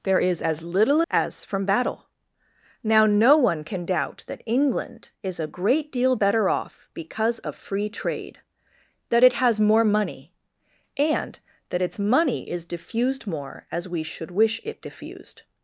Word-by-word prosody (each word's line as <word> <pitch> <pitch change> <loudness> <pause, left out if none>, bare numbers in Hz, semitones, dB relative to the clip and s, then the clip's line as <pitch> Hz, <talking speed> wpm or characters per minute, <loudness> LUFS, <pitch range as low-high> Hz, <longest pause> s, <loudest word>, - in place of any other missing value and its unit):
There 190 -1 +3
is 180 -2 0
as 160 -1 -1
little 215 - +3
as - - 0
from 195 -1 -3
battle. 200 +6 0 0.8
Now 220 -1 +5
no 220 +8 +6
one 195 - +2
can 175 +2 -5
doubt 170 -6 -2
that - - -8
England 260 +4 -1
is 185 -3 -4
a 155 - -2
great 260 - 0
deal 255 0 +2
better 205 -2 +2
off - - -3
because 220 +8 -2
of - - -7
free 205 +2 -4
trade; - - -5 0.7
that 235 +1 +4
it 255 -1 +8
has 235 -3 +2
more 215 +2 +5
money, 205 -8 -1 0.6
and 305 +2 0 0.3
that 180 - -1
its 180 +3 -2
money 255 +7 +1
is 175 -1 -3
diffused 230 +11 -3
more 145 -7 -7
as 175 +2 -4
we 170 -2 -3
should 160 +1 -7
wish 220 +4 +2
it 445 - -8
diffused. - - -10
210 Hz, 160 wpm, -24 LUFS, 175-240 Hz, 0.8 s, it